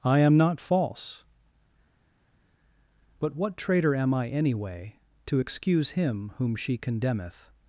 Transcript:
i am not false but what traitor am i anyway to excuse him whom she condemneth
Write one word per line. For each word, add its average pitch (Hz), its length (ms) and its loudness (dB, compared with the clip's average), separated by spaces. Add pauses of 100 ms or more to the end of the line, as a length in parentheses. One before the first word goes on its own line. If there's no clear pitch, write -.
i 131 160 4
am 147 180 8
not 160 220 4
false - 640 -4 (2000)
but 147 160 -4
what 185 220 -6
traitor 160 380 2
am 131 180 2
i 123 160 -2
anyway 107 640 -4 (320)
to 135 120 0
excuse 156 540 0
him 107 460 -4
whom 120 180 -2
she 120 220 -4
condemneth 113 720 -4 (200)